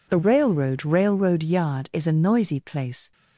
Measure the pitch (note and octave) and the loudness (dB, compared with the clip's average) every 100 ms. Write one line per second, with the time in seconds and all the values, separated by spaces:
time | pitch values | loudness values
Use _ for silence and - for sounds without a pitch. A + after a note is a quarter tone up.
0 | _ F3+ F#3 C4+ C#4+ D3+ C3+ C3 D3+ E3+ | _ 0 4 2 2 2 0 -2 0 2
1 | G3+ G3 F#3+ F3 D#3 F3+ D#3+ C3+ C#3+ E3+ | 2 2 0 0 0 -2 -2 -4 -6 -4
2 | D#3 D#3 F3 A#3 G3+ C#3 - D3+ B2+ B2 | 0 2 2 2 0 -4 -6 -8 -6 -8
3 | - _ _ | -12 _ _